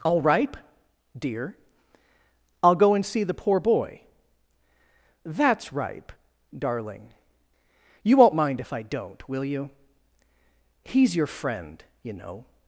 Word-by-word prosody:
"All 170 +1 +2
ripe, 155 - +2 0.6
dear. - - -7 1.1
I'll 175 0 +8
go 205 +3 +6
and 200 -1 -1
see 210 +2 -2
the 185 -3 -3
poor 200 -1 0
boy." 225 +4 0 1.2
"That's 275 -6 0
ripe, - - -8 0.4
darling. 110 -4 -7 0.9
You 245 +6 +5
won't 240 -10 +9
mind 145 -5 0
if - - -13
I 110 - -6
don't, 110 - -10
will 135 +1 -5
you?... 140 0 -6 1.1
He's 260 -6 +3
your 155 -3 0
friend, 80 - -8 0.2
you - - -10
know." - - -15
170 Hz, 125 wpm, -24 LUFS, 135-210 Hz, 1.2 s, won't